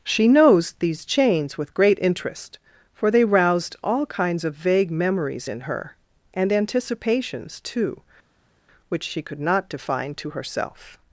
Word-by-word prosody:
She 220 0 +3
knows 250 - +7
these 165 -2 -3
chains 165 - +1
with 150 -2 -7
great 200 +1 +5
interest, 180 -1 -3 0.3
for 215 -1 0
they 235 +1 +6
roused 175 -5 +3
all 245 +8 0
kinds 175 - -3
of 160 -2 -4
vague 185 +3 +1
memories 165 -6 -2
in 115 +4 -8
her, 125 - -8 0.4
and 190 +2 0
anticipations, 235 +3 -2
too, - - -4 0.9
which 170 -2 -5
she 160 - -5
could 145 -1 -12
not 185 +5 0
define 140 -1 -5
to 150 - -9
herself. 150 - -8
180 Hz, 145 wpm, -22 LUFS, 160-210 Hz, 0.9 s, knows